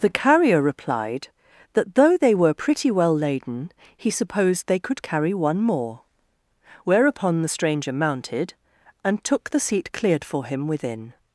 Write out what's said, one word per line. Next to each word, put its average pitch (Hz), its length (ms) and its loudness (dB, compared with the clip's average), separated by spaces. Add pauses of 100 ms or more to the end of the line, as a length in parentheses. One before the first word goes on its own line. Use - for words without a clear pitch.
The 202 80 2
carrier 262 540 4
replied 123 640 -4 (460)
that 196 200 -2
though 311 240 6
they 254 160 4
were 170 220 4
pretty - 340 0
well 170 260 2
laden 139 560 -4 (240)
he - 140 -4
supposed 190 560 -2
they 185 140 0
could - 240 -6
carry 156 280 -2
one 170 300 0
more, 127 400 -2 (840)
whereupon 190 580 2
the 160 60 -2
stranger 151 480 -2
mounted, 139 600 -4 (520)
and 202 180 0
took - 260 -2
the 294 100 0
seat - 340 -4
cleared 170 300 0
for 139 200 -6
him 139 240 -6
within. 117 460 -6 (200)